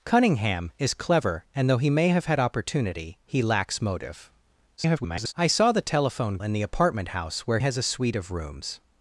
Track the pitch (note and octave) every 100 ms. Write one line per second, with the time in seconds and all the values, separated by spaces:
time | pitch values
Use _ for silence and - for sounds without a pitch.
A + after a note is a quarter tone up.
0 | - A#3+ A#3+ B2+ G#2+ F2 E2+ _ C3+ -
1 | - E3+ G#2 E2 _ C#3 C3 B2+ C#3+ D3
2 | F3 F3 D#3+ D3 B2 A#2+ - D3+ G#2 E2
3 | D#2+ - _ C3+ A2+ G#2+ F#2+ - G#2+ F2+
4 | A#1+ - - _ _ _ _ - E3 D#3+
5 | E2 E2 A2 - E3+ - A3+ A3 - D3+
6 | C#3 - A2+ F#2+ G#2 G#2+ G#2 - E3+ G#2+
7 | F2+ F#2 E2 - - A2+ C#3 C3 - -
8 | B2 A2 F2+ F2 D2+ C#2+ - - _ _